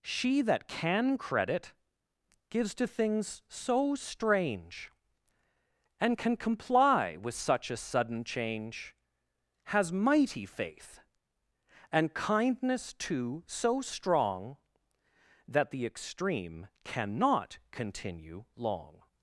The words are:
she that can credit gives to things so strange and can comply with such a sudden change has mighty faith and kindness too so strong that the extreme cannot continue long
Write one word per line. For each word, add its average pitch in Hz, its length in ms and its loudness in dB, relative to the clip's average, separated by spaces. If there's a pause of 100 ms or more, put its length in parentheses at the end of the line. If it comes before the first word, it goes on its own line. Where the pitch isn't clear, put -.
she 269 400 2
that 190 260 2
can 226 500 2
credit 120 560 0 (760)
gives 220 260 0
to 247 120 0
things 214 600 -2
so 277 480 2
strange 160 960 -2 (1080)
and 233 180 2
can 233 200 0
comply 226 800 4
with 113 180 -6
such - 360 0
a 117 60 -4
sudden 117 460 -2
change 113 720 -6 (680)
has 196 260 0
mighty 226 540 2
faith - 540 -10 (920)
and 160 220 2
kindness 247 800 0
too 127 520 -4
so 247 360 0
strong 127 760 0 (880)
that 139 240 0
the 131 140 -4
extreme 98 840 -6 (160)
cannot 120 760 0 (120)
continue 92 760 -8 (100)
long 90 480 -4 (200)